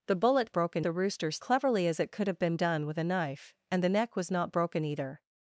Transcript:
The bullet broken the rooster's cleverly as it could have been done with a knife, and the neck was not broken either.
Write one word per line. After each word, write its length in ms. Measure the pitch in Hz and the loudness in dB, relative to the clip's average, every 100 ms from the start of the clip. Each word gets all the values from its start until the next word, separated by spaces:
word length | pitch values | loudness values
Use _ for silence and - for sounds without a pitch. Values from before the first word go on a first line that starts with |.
| - | -2
The 80 | |
bullet 400 | 185 226 269 226 | 2 4 4 2
broken 320 | 175 170 170 | 0 0 0
the 100 | 165 | -2
rooster's 460 | 170 196 - 160 - | 0 -2 -2 -4 -4
cleverly 480 | - 254 269 214 170 | 0 2 2 2 2
as 140 | 160 | 0
it 120 | 160 | -4
could 140 | - 202 | -2 -4
have 140 | 175 | 0
been 180 | 175 165 | 0 2
done 300 | 175 160 147 | 0 0 -2
with 100 | 156 | -2
a 60 | |
knife, 520 | 170 185 151 131 - _ _ | -2 0 -2 -6 -16 _ _
and 140 | 185 | 0
the 60 | 180 | 2
neck 260 | 202 233 - | 2 0 -4
was 160 | 175 | -2
not 200 | 185 170 | -2 0
broken 320 | 175 170 170 | 0 0 -2
either. 380 | 156 147 135 147 _ _ | -2 -4 -6 -10 _ _